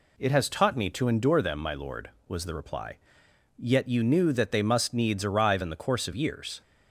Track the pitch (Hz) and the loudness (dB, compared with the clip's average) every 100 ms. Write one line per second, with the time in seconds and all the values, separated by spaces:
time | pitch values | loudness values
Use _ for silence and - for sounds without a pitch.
0 | _ _ 127 139 - - 202 131 95 - | _ _ 2 2 0 2 2 2 -2 0
1 | 123 117 127 165 92 76 78 71 69 58 | 2 4 4 4 2 -4 -6 -6 -8 -10
2 | - _ _ 90 85 80 - 62 55 - | -12 _ _ -6 -6 -8 -8 -10 -10 -14
3 | _ _ _ _ _ - 120 131 127 120 | _ _ _ _ _ -10 0 0 2 0
4 | 113 165 175 123 107 107 104 117 - 120 | 2 4 4 2 2 2 2 2 0 0
5 | 113 101 101 101 107 98 87 80 - 123 | 0 0 0 2 2 2 -2 -6 -4 -2
6 | - 92 151 - - - _ _ _ | -4 -4 -6 -6 -14 -14 _ _ _